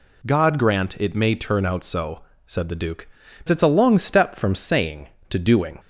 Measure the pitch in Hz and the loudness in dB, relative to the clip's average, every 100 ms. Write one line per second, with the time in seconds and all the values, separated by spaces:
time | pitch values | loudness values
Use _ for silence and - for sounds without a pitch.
0 | _ _ 120 147 160 151 113 98 95 - | _ _ -2 2 2 2 2 2 -2 -2
1 | 101 104 110 110 - 104 95 90 - 90 | -4 0 0 0 -2 -2 0 -4 -4 -6
2 | 78 80 - _ _ - 85 85 82 82 | -6 -10 -16 _ _ -6 -6 -6 -6 -8
3 | - _ - - - 170 160 156 247 208 | -14 _ -20 -12 -2 2 4 4 4 2
4 | - 202 180 - 101 92 - 160 82 76 | 2 2 0 -2 -2 -2 -2 -2 -2 -8
5 | 71 _ _ 98 87 113 80 - | -18 _ _ -2 2 2 2 -10